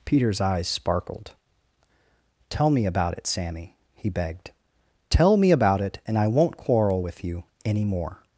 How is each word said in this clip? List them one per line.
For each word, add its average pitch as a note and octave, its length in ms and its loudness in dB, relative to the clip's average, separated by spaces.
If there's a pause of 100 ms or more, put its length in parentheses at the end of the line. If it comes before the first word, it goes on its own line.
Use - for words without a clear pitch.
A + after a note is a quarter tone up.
Peter's A#2+ 360 0
eyes F#2 260 -2
sparkled. - 640 -4 (1160)
"Tell D3+ 200 0
me C3 160 2
about F2 320 -2
it, - 100 -12
Sammy," E2+ 480 -8 (200)
he - 140 -6
begged. E2+ 420 -8 (580)
"Tell F#3+ 280 6
me F#3+ 140 4
about G2+ 300 4
it, G2 240 -6
and A2 120 -2
I G#2+ 100 2
won't C3+ 300 0
quarrel G#2 460 2
with F2 240 -8
you F2 200 -8 (200)
any G#2 200 0
more." F2+ 380 -6 (160)